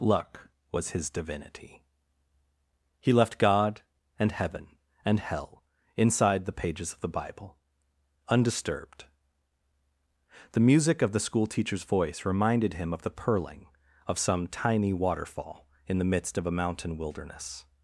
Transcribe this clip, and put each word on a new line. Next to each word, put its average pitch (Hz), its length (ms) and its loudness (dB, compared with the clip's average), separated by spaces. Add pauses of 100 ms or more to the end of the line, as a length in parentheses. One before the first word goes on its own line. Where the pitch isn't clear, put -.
Luck 104 480 0 (220)
was 87 180 -4
his 82 220 -4
divinity. - 720 -10 (1160)
He 131 140 4
left 117 240 6
God 104 440 4 (360)
and 107 140 2
heaven - 460 -6 (280)
and 107 140 2
hell - 420 -8 (340)
inside 101 500 2
the 101 60 -4
pages 82 400 -6
of - 100 -14
the - 60 -4
Bible, 82 520 -8 (680)
undisturbed. - 800 -2 (1500)
The 117 60 2
music 147 440 6
of 113 80 0
the 104 80 0
schoolteacher's 107 640 -2
voice 90 420 -2
reminded 104 500 2
him 82 200 -4
of 82 80 -8
the 107 80 -4
purling 78 560 -2 (400)
of 92 120 -2
some 87 300 0
tiny 107 460 0
waterfall 80 760 -6 (180)
in 95 120 0
the 92 80 2
midst 92 320 0
of 87 80 -4
a 87 40 0
mountain 87 460 -4
wilderness. - 720 -10 (180)